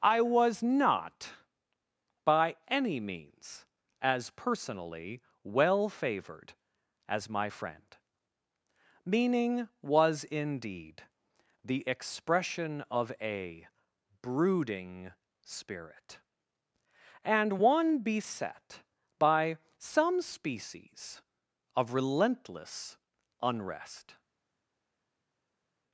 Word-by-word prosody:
I 220 +2 +7
was 235 -1 +4
not 265 +4 +2 0.9
by 160 +1 +5
any 245 - +1
means 90 -9 -11 0.3
as 130 -2 +1
personally 95 - -6 0.2
well 185 - +4
favored 100 - -6 0.5
as 105 +1 -3
my 105 -1 -2
friend; - - -12 1.1
meaning 240 +3 +2
was 155 +1 +4
indeed 115 - -7 0.6
the 130 +1 -3
expression 160 +3 -2
of 120 -1 -1
a 95 -6 -7 0.6
brooding 115 - -1 0.3
spirit, - - -13 1.0
and 215 -2 +3
one 305 +7 +6
beset 215 -4 -5 0.3
by 155 +1 +4 0.2
some 345 +4 +2
species 145 - -10 0.5
of 125 -1 0
relentless 145 - -1 0.4
unrest. 115 -7 -5
150 Hz, 70 wpm, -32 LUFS, -, 1.1 s, I